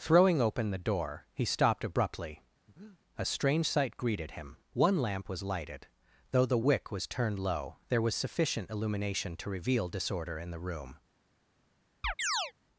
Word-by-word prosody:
Throwing 175 Hz, -2 st, +8 dB
open 110 Hz, -1 st, +1 dB
the 95 Hz, -2 st, -3 dB
door, -, -, -2 dB
he -, -, -2 dB
stopped -, -, +3 dB
abruptly. 80 Hz, -2 st, -2 dB, 0.8 s
A -, -, -1 dB
strange 150 Hz, +3 st, +2 dB
sight 140 Hz, -4 st, +1 dB
greeted 105 Hz, -, -2 dB
him. -, -, -12 dB
One 190 Hz, +2 st, +4 dB
lamp 100 Hz, -, -2 dB
was 95 Hz, -1 st, -5 dB
lighted. 95 Hz, -5 st, -5 dB, 0.5 s
Though 130 Hz, 0 st, +6 dB
the 125 Hz, -2 st, +2 dB
wick 135 Hz, +1 st, +2 dB
was 100 Hz, -2 st, -3 dB
turned 110 Hz, -5 st, -1 dB
low, 85 Hz, -9 st, -3 dB
there 120 Hz, -2 st, +3 dB
was 115 Hz, -1 st, +2 dB
sufficient 130 Hz, -, 0 dB
illumination 100 Hz, -4 st, -2 dB
to 100 Hz, -, -7 dB
reveal 100 Hz, +2 st, 0 dB
disorder 85 Hz, -3 st, -3 dB
in 85 Hz, +1 st, -8 dB
the 85 Hz, -, -7 dB
room. 80 Hz, -7 st, -7 dB
105 Hz, 150 wpm, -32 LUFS, 90-125 Hz, 0.8 s, Throwing